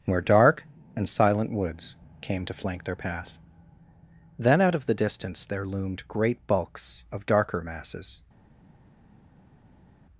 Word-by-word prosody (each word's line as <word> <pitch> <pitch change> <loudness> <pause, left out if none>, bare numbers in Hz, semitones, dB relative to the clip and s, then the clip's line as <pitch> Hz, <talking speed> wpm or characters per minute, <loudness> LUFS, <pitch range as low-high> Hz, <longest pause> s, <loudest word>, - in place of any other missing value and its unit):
Where 90 -2 +1
dark 120 - +6 0.3
and 100 -4 -2
silent 105 +1 +3
woods 85 -6 -3 0.2
came 95 -3 -5
to - - -7
flank 90 -3 -7
their 90 - -5
path. 85 -3 -8 1.0
Then 130 +9 +5
out 180 -3 +5
of 140 - -5
the 115 - +2
distance 100 -3 -1
there 100 -1 -5
loomed 95 -1 -6
great 115 +3 -1
bulks - - 0
of 100 0 -10
darker 105 -5 +2
masses. 80 -2 -4
100 Hz, 130 wpm, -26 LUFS, 90-110 Hz, 1.0 s, dark